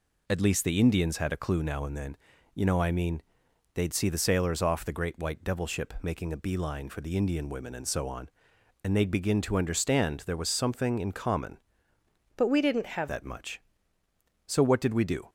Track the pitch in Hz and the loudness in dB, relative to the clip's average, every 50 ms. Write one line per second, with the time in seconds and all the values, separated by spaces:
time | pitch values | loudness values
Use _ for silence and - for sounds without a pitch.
0 | _ _ _ _ _ - 101 87 98 104 92 - - 92 85 95 113 123 104 95 | _ _ _ _ _ -2 0 4 4 4 4 4 0 0 4 6 6 6 6 6
1 | 85 82 78 - 82 76 - - - - 95 82 78 78 71 71 71 71 71 73 | 4 2 0 -2 -2 -2 -2 -4 0 0 2 2 2 0 -2 -2 -4 -4 -6 -6
2 | 69 69 76 _ _ _ _ _ _ _ _ - 101 95 90 87 85 87 87 87 | -6 -8 -10 _ _ _ _ _ _ _ _ 0 2 2 4 4 2 2 2 0
3 | 87 85 85 78 _ _ _ _ _ _ _ _ _ _ _ - 87 82 - - | 0 0 -2 -4 _ _ _ _ _ _ _ _ _ _ _ -2 -2 -2 0 0
4 | - 98 82 82 - - 92 92 90 87 82 80 92 82 82 80 - - 76 87 | 0 0 0 0 2 2 2 4 2 2 0 2 2 0 0 0 -4 -8 -4 -4
5 | 85 85 - - 80 80 78 - - 90 92 85 85 76 - - 78 _ - - | -4 -4 -4 -4 -6 -6 -6 -6 -4 -4 -4 -2 -4 -4 -4 -6 -6 _ -6 -6
6 | - 87 80 - 87 82 78 71 - 95 92 90 85 78 73 71 69 69 - - | -4 -4 -4 -4 -4 -6 -6 -4 -4 -4 -2 -2 -2 -4 -4 -6 -8 -10 -10 -10
7 | 73 80 90 98 101 92 87 78 73 71 69 65 64 62 62 - 64 - - 76 | -6 -4 -2 0 0 0 0 -2 -4 -6 -8 -8 -8 -10 -12 -8 -6 -4 -4 -2
8 | 69 65 - 123 127 - _ _ _ _ _ _ _ _ _ _ - 95 98 104 | -4 -4 -6 -10 -12 -14 _ _ _ _ _ _ _ _ _ _ -2 2 4 4
9 | 104 92 92 98 90 104 104 104 95 - 101 95 90 82 85 - - - 135 139 | 4 4 2 0 2 2 2 2 2 2 2 2 2 2 0 -2 0 2 2 2
10 | 104 78 73 76 - - 87 82 82 - - - 127 123 120 - 131 123 120 113 | 2 2 -2 -4 -4 -4 -4 -2 -2 -4 -2 0 0 -2 0 0 -2 -2 0 -2
11 | 90 98 92 - - 123 107 80 62 - - - _ _ _ _ _ _ _ _ | -2 -4 -6 -4 -2 0 0 0 -2 -6 -14 -18 _ _ _ _ _ _ _ _
12 | _ _ _ _ _ _ _ - 247 226 269 294 285 285 247 240 - - - 180 | _ _ _ _ _ _ _ 0 0 2 4 2 2 2 0 0 -4 -4 -6 -6
13 | 156 - - - - 65 - - - - - - _ _ _ _ _ _ _ _ | -4 -4 -6 -8 -8 -10 -12 -10 -10 -12 -14 -14 _ _ _ _ _ _ _ _
14 | _ _ _ _ _ _ _ _ _ - - - 139 127 127 123 - 123 110 117 | _ _ _ _ _ _ _ _ _ -2 2 2 6 6 4 4 4 0 2 2
15 | 110 85 87 62 - - | 2 2 0 -4 -4 -12